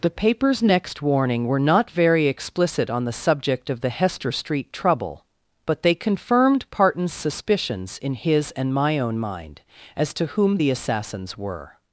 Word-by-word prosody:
The 170 - +2
papers 230 +7 +1
next 180 -7 +2
warning 135 -4 +1
were 135 +3 +1
not 160 +11 +4
very 165 -3 +4
explicit 175 +4 -1
on 120 +1 -2
the 120 - -3
subject 135 -2 -1
of 130 -4 -4
the 130 - -1
Hester 185 +8 -1
Street 145 -5 -4
trouble, - - -1 0.4
but 160 0 -2
they 175 -1 +6
confirmed 245 +8 +2
Parton's 180 -3 +2
suspicions 130 - -3
in 135 0 -4
his 150 +2 +1
and 130 0 -3
my 145 +2 +1
own 115 -4 -2
mind 85 -9 -8 0.3
as 150 -1 -1
to 170 - -1
whom 200 +3 +2
the 150 -7 +2
assassins 105 -6 -5
were. 90 -8 -10
145 Hz, 165 wpm, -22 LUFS, 125-180 Hz, 0.4 s, they